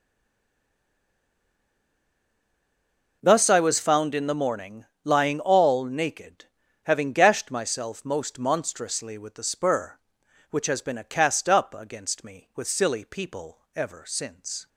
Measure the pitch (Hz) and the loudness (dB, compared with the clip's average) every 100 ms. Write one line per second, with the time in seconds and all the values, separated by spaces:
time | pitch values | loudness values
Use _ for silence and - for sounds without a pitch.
0 | _ _ _ _ _ _ _ _ _ _ | _ _ _ _ _ _ _ _ _ _
1 | _ _ _ _ _ _ _ _ _ _ | _ _ _ _ _ _ _ _ _ _
2 | _ _ _ _ _ _ _ _ _ _ | _ _ _ _ _ _ _ _ _ _
3 | _ _ 165 220 - 185 165 139 - 151 | _ _ 6 6 6 4 4 0 2 2
4 | 156 143 143 147 135 110 95 110 - _ | 2 -4 -4 -2 -2 -4 -10 -18 -20 _
5 | 147 143 143 147 185 190 160 127 127 135 | 2 2 2 -2 4 6 6 2 -2 -4
6 | 160 - - _ - _ _ _ - 151 | -4 -6 -20 _ -20 _ _ _ -2 0
7 | 143 127 190 208 - 127 110 - 113 110 | 0 6 6 6 -6 -8 -6 -6 -8 -10
8 | 135 147 131 - 127 160 156 - 113 - | -4 -4 -4 -4 -2 -2 -2 -8 -8 -8
9 | 113 107 107 - 113 - 180 147 - - | -8 -14 -14 -8 -8 -2 0 0 -4 -18
10 | _ _ _ _ _ 151 - 131 - 120 | _ _ _ _ _ -4 -2 -4 -6 -10
11 | - 165 151 - - 190 - 104 110 110 | -6 2 2 2 2 2 2 -14 -14 -10
12 | 95 - - 95 _ - 123 - 185 117 | -8 -8 -10 -20 _ -10 -6 0 0 0
13 | 98 - 185 95 80 _ _ - 123 87 | -8 -10 -10 -10 -14 _ _ -8 -8 -10
14 | - - 127 87 - - - | -8 -8 -8 -12 -12 -12 -12